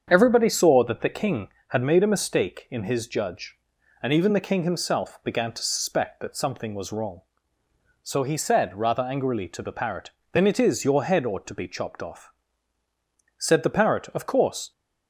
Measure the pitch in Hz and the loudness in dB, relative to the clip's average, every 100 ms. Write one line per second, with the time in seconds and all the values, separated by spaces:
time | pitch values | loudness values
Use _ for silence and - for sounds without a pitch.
0 | - 180 247 233 220 - 175 127 113 113 | 4 6 6 6 2 4 6 6 4 -2
1 | 135 - 208 131 92 _ _ 127 127 175 | -4 -2 -2 -2 -6 _ _ -2 4 4
2 | 208 202 - 151 95 - - 123 98 120 | 4 0 -2 -2 -2 -6 -10 -8 -4 -4
3 | 110 123 98 87 - _ _ _ _ _ | -2 -4 -6 -8 -16 _ _ _ _ _
4 | 117 151 196 202 - 190 165 170 - 143 | 0 2 2 0 0 -2 0 -4 -2 -2
5 | 92 - 120 117 117 - - - - 160 | -4 -8 -6 -4 -4 -6 -6 -4 -2 -2
6 | 107 _ 104 - 147 120 113 104 92 107 | -2 _ -10 -6 -6 -6 -8 -8 -6 -6
7 | 110 87 _ _ _ _ _ _ _ _ | -6 -10 _ _ _ _ _ _ _ _
8 | - 143 131 156 - 226 104 95 113 117 | -4 -2 -2 -4 0 2 0 -2 -2 0
9 | 127 139 131 117 87 - 104 - 120 87 | -2 -2 -2 -2 -6 -10 -12 -6 -6 -8
10 | - _ _ 165 202 196 240 120 165 143 | -14 _ _ 2 2 4 2 2 2 0
11 | 135 180 127 - - 98 90 - 98 - | 2 0 0 -6 -8 -10 -10 -8 -8 -8
12 | 87 80 - _ _ _ _ _ _ _ | -12 -12 -20 _ _ _ _ _ _ _
13 | _ _ _ _ - 160 165 - 208 110 | _ _ _ _ 2 2 2 2 2 0
14 | - - - 269 151 - - _ _ _ | -4 -8 0 2 2 0 -14 _ _ _